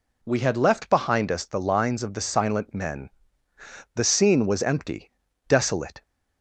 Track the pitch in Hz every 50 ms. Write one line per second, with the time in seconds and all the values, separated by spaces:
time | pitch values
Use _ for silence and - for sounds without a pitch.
0 | _ _ _ _ _ 117 123 117 123 131 117 120 127 185 220 - - _ 196 160
1 | - - 117 113 107 92 87 85 - _ - 98 92 95 95 104 113 123 123 113
2 | 117 104 98 - - - - 117 104 107 107 104 104 - - 95 92 82 71 69
3 | 67 - _ _ _ _ _ _ _ _ _ _ - - - - - _ _ 120
4 | 113 - - - 196 208 185 135 110 95 101 - - 123 143 147 - - 65 52
5 | - _ _ _ _ _ _ _ _ _ 135 127 - - 110 85 71 - _ -
6 | _ _ _ _ _ _ _ _